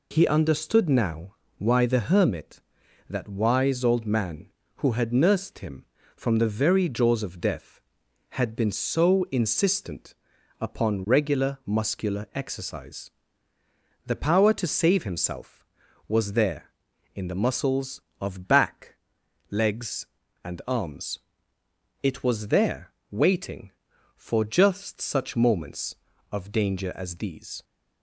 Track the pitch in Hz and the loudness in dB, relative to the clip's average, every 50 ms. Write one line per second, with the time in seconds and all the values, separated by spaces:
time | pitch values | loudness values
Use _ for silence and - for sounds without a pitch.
0 | _ _ - 156 165 - 151 156 156 156 156 - - - - 226 196 156 135 123 | _ _ 2 4 4 4 4 2 2 2 0 -2 -2 2 2 2 4 4 2 2
1 | 107 85 78 78 85 98 _ _ _ _ _ _ 107 113 123 123 123 120 127 120 | 2 0 -2 -6 -10 -12 _ _ _ _ _ _ 0 2 2 4 2 2 2 0
2 | 101 110 180 208 190 131 92 82 - _ - - _ _ _ _ _ _ _ _ | 2 2 4 4 4 4 2 -2 -8 _ -20 -20 _ _ _ _ _ _ _ _
3 | _ - 95 98 90 101 101 98 107 113 123 131 135 139 131 123 123 120 120 120 | _ -8 -8 -8 -6 -6 -4 0 2 2 2 2 2 0 0 2 2 2 2 2
4 | 117 110 104 110 98 90 80 76 - _ _ _ _ _ _ - - 131 107 117 | 0 0 0 0 0 -2 -6 -10 -12 _ _ _ _ _ _ -2 0 0 2 0
5 | 120 113 120 127 156 190 208 185 - - _ - - 78 69 131 - _ _ _ | 0 0 2 2 4 4 2 2 -2 -10 _ -10 -10 -10 -10 -12 -16 _ _ _
6 | _ _ _ _ - 120 113 110 117 110 104 107 135 170 190 190 185 156 117 - | _ _ _ _ 0 0 2 4 2 0 0 0 2 2 4 2 2 0 0 2
7 | 123 117 120 107 107 92 92 87 87 107 85 76 _ _ _ _ _ _ _ _ | 4 4 4 2 -2 -6 -6 -2 -2 -2 -2 -2 _ _ _ _ _ _ _ _
8 | _ _ _ _ _ _ - - 127 110 110 117 117 107 - - - - - 160 | _ _ _ _ _ _ -4 -2 -2 -2 0 -2 -2 0 0 -2 -6 -4 0 2
9 | 170 180 190 196 - - - 127 113 110 - - - 185 - - _ - 76 - | 4 4 4 2 2 0 0 0 0 0 0 0 0 0 0 -4 _ -10 -12 -12
10 | _ - - _ _ _ _ _ _ _ _ _ 117 - _ - 117 110 104 95 | _ -20 -20 _ _ _ _ _ _ _ _ _ -8 -8 _ -2 0 0 0 0
11 | 95 98 123 147 147 139 143 131 135 139 139 _ _ - 104 110 107 - - - | 2 2 2 2 2 0 -2 0 0 -2 -4 _ _ -2 0 0 0 -2 -6 -4
12 | - 104 101 101 104 _ _ 147 131 - - - 98 - - 71 67 69 - - | -4 -2 -2 -4 -6 _ _ -8 -8 -6 -10 -10 -10 -10 -10 -12 -12 -14 -16 -16
13 | - - _ _ _ _ _ _ _ _ _ _ _ _ _ _ _ _ _ _ | -18 -18 _ _ _ _ _ _ _ _ _ _ _ _ _ _ _ _ _ _
14 | _ 123 120 - - 147 165 190 202 214 214 - - 160 - - - 165 196 185 | _ -6 -4 -2 0 2 4 6 6 4 4 2 -2 -4 -2 2 2 2 2 2
15 | - 98 87 82 - - 73 64 - - _ _ _ _ _ _ _ _ _ _ | 0 -4 -4 -4 -4 -4 -6 -8 -10 -16 _ _ _ _ _ _ _ _ _ _
16 | _ - 107 113 104 101 101 117 110 95 80 71 - _ _ _ _ _ _ _ | _ 0 0 2 2 2 2 2 2 2 0 -6 -12 _ _ _ _ _ _ _
17 | _ _ _ 101 92 87 87 92 107 127 123 - - 135 131 135 135 131 - - | _ _ _ -6 -6 -4 -2 0 0 0 0 0 0 0 0 0 -2 -6 -12 -16
18 | _ _ _ _ 101 101 92 95 92 _ 135 143 113 - _ _ - - _ _ | _ _ _ _ -6 -6 -6 -6 0 _ 4 4 4 2 _ _ -20 -20 _ _
19 | _ _ _ _ _ _ _ _ _ _ 98 107 113 110 104 117 120 - - - | _ _ _ _ _ _ _ _ _ _ -2 0 0 0 0 -2 -8 -10 -10 -10
20 | - _ _ _ _ _ _ _ _ 90 90 85 - - 127 117 95 78 71 - | -12 _ _ _ _ _ _ _ _ -10 -10 -8 -4 -4 -2 -2 -2 -4 -8 -10
21 | - - - - _ _ _ _ _ _ _ _ _ _ _ _ _ _ _ _ | -12 -12 -12 -14 _ _ _ _ _ _ _ _ _ _ _ _ _ _ _ _
22 | - 139 131 - - 127 120 104 110 104 143 190 220 160 78 67 92 _ _ _ | -4 -2 -2 0 -2 -2 0 0 -2 0 2 2 2 2 -2 -6 -10 _ _ _
23 | _ _ 101 104 139 185 196 180 - - 82 - 95 95 _ _ _ _ _ _ | _ _ -2 2 2 2 2 0 -4 -10 -12 -12 -12 -18 _ _ _ _ _ _
24 | _ _ _ _ - - 120 110 110 107 - - 190 202 185 - - - - - | _ _ _ _ -6 -2 0 0 0 2 4 4 4 4 4 -2 -12 -16 -12 -10
25 | - - - 139 127 - - 117 117 120 110 87 73 71 - - - - - _ | -10 -2 -2 -4 -4 -2 0 2 4 4 4 2 -2 -8 -10 -10 -10 -10 -12 _
26 | _ _ _ _ _ _ - 101 92 101 104 110 104 98 95 87 95 90 - - | _ _ _ _ _ _ -8 -8 -8 -2 0 0 0 0 0 -2 -4 -6 -6 -6
27 | 92 90 87 85 113 95 80 - - - - - _ _ _ _ _ _ _ _ | -8 -8 -6 -6 -8 -8 -8 -10 -14 -14 -16 -16 _ _ _ _ _ _ _ _